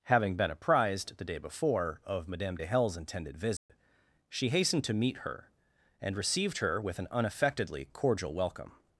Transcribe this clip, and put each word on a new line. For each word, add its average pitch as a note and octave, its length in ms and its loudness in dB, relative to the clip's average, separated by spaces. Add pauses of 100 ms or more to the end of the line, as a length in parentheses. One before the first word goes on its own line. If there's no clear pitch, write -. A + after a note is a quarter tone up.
Having G#2+ 300 4
been F2+ 160 2
apprised, G#2+ 640 2
the - 80 -8
day E2+ 120 -4
before, E2+ 680 0
of F#2 220 -2
Madame F2+ 300 -4
de E2 100 -6
Hell's G#2+ 320 2
intended D#2+ 400 -8
visit, G#2 360 -2 (560)
she - 200 -2
hastened D#3+ 360 2
to A#2 80 0
meet A2+ 260 2
her, - 320 -10 (500)
and G2 160 -2
received F#3 420 0
her F#2+ 220 2
with G2+ 200 -2
an F#2+ 120 -4
unaffectedly A2 800 0
cordial F#2+ 420 0
welcome. F2+ 380 -2 (280)